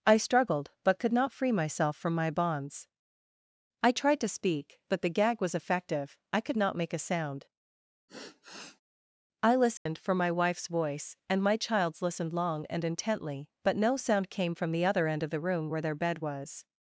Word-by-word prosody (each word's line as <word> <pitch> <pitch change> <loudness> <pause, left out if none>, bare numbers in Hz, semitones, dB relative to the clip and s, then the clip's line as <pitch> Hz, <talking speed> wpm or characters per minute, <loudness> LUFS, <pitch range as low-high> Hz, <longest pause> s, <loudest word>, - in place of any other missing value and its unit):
I 215 0 +9
struggled, 220 - +2
but 190 -1 +5
could 235 +1 0
not 255 +2 +3
free 260 +2 0
myself 155 -5 +1
from 170 +2 -2
my 160 -1 0
bonds. 150 -4 -2 1.0
I 240 - +8
tried 285 +3 +3
to 225 - +1
speak, 165 -7 -3
but 195 -3 -1
the 180 - +1
gag 215 +5 +2
was 180 -2 0
effective; 165 -4 -2
I 200 - +3
could 290 +4 -4
not 195 -4 +1
make 170 0 -3
a - - -1
sound. 155 -4 -4 1.9
I 230 +2 +6
listened 230 -11 +1
for 190 - -1
my 175 -1 +2
wife's 175 0 0
voice 155 -4 -3
and 190 +1 +2
my 205 +2 +4
child's 185 -8 0
listened 175 -1 -3
long 165 -3 -2
and 170 - -3
intently, 165 -5 -3
but 195 0 +2
no 225 +6 +3
sound 205 -7 +1
came 180 -4 -2
from 170 -1 -3
the 170 +2 +1
other 185 -4 +3
end 155 0 -1
of 155 - -3
the 160 -2 -2
room 165 -3 -1
where 160 0 -2
their 155 -1 -2
bed 170 +1 -1
was. 140 -3 -7
175 Hz, 190 wpm, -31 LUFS, 160-205 Hz, 1.9 s, I